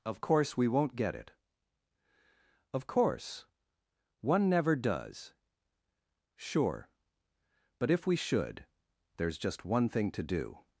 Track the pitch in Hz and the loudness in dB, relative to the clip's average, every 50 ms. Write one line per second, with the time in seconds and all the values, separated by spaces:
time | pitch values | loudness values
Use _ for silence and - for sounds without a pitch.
0 | _ 113 107 - - - 160 151 147 - - 127 123 120 117 139 151 131 - - | _ -6 -6 -6 2 4 4 4 4 2 2 2 2 4 4 2 2 0 -2 -2
1 | 110 92 - 57 55 - _ _ _ _ _ _ _ _ _ _ _ _ _ _ | -2 -2 -2 -6 -14 -16 _ _ _ _ _ _ _ _ _ _ _ _ _ _
2 | _ _ _ _ _ _ _ _ _ _ _ _ _ _ - 131 - - - 254 | _ _ _ _ _ _ _ _ _ _ _ _ _ _ -8 -6 -6 0 2 2
3 | 240 165 - - - - - - - _ _ _ _ _ _ _ _ _ _ _ | 2 2 0 -4 -10 -14 -14 -16 -18 _ _ _ _ _ _ _ _ _ _ _
4 | _ _ _ _ - 117 170 202 202 190 180 175 147 160 156 131 113 117 90 67 | _ _ _ _ 0 0 2 4 4 4 4 4 4 2 2 2 2 0 0 0
5 | 55 53 50 - - - _ _ _ _ _ _ _ _ _ _ _ _ _ _ | -4 -10 -14 -16 -18 -20 _ _ _ _ _ _ _ _ _ _ _ _ _ _
6 | _ _ _ _ _ _ _ - - - - 170 135 92 67 53 - _ _ _ | _ _ _ _ _ _ _ -16 -14 -2 0 2 2 2 0 -4 -12 _ _ _
7 | _ _ _ _ _ _ _ _ _ _ _ _ _ _ _ _ 123 123 165 175 | _ _ _ _ _ _ _ _ _ _ _ _ _ _ _ _ 2 2 2 2
8 | - 185 180 - - - - 107 71 57 53 - - _ _ _ _ _ _ _ | 2 0 0 0 0 0 0 0 0 -2 -8 -14 -16 _ _ _ _ _ _ _
9 | _ _ _ - 85 85 78 - - 98 - - - 87 110 123 120 113 - 117 | _ _ _ -2 -2 -2 -2 -2 -4 -4 -6 -6 -4 -2 0 0 0 0 0 0
10 | 104 98 - - 82 80 92 82 64 53 - - _ _ _ _ | -2 -2 -2 -6 -4 -2 -2 -2 -2 -4 -10 -18 _ _ _ _